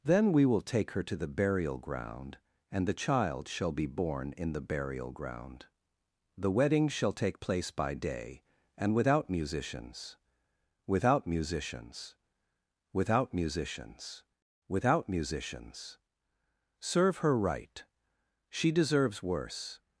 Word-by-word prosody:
Then 195 +8 +6
we 145 -4 +8
will 115 -7 +4
take - - -1
her - - -2
to - - -5
the - - -5
burial 90 -3 0
ground, 65 +2 -9 0.3
and 95 -2 -1
the - - +2
child - - 0
shall - - -2
be 80 - -2
born 70 -2 -4
in 85 -3 -4
the 75 - -4
burial 65 -3 -5
ground. 65 0 -11 0.7
The 95 +1 +1
wedding 150 +7 +5
shall 145 - 0
take - - -2
place 90 -1 -2
by - - -3
day, - - -7 0.4
and 105 +2 +1
without 135 +4 +4
musicians." 80 -6 -5 0.7
"Without 125 +8 +4
musicians!" 80 -7 -5 0.8
"Without 115 +7 +2
musicians!" 85 -3 -5 0.4
"Without 125 - +3
musicians!" 75 - -6 0.8
"Serve 185 0 +3
her 150 -5 +4
right!" 90 - -3 0.7
"She 165 - +2
deserves 145 - +3
worse 90 -1 -5
95 Hz, 125 wpm, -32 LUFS, -, 0.8 s, we